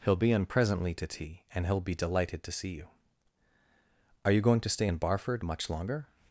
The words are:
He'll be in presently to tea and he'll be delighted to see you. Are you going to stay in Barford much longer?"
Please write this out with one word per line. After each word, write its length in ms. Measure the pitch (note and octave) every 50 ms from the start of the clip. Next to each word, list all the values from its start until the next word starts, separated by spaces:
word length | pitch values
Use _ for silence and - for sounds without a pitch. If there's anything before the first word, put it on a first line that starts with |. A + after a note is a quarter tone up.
| -
He'll 120 | G#2 G2
be 160 | F2+ A2+ A#2
in 140 | A#2 G#2 F#2+
presently 480 | - - B2+ A#2+ G#2 G2+ F2+ F2 F2+ E2+
to 120 | - -
tea 360 | - - - D#2+ D#2 E2 - _ _ -
and 120 | F#2 F2
he'll 160 | F2+ G2 G2
be 140 | F2+ F#2+ E2+
delighted 480 | - F2 E2 F2+ F#2 F2+ - - D#2 -
to 80 | -
see 180 | - - - F#2+
you. 180 | F2 D2+ - - _ _ _ _ _ _ _ _ _ _ _ _ _ _ _ _ _ _ _ _ _ _ _ _ _ _ _
Are 60 | G2+
you 100 | G2+ G#2+
going 180 | G#2 A#2+ A#2 A2+
to 80 | - G#2+
stay 180 | - - A2
in 120 | G2+ F2
Barford 460 | D#2+ F2 E2+ F#2+ G2 - - B2 A2+
much 280 | F2+ E2 D#2+ - - -
longer?" 380 | E2 D#2+ E2+ G#2 C3+ D#3 C#3 _ _ _ _ _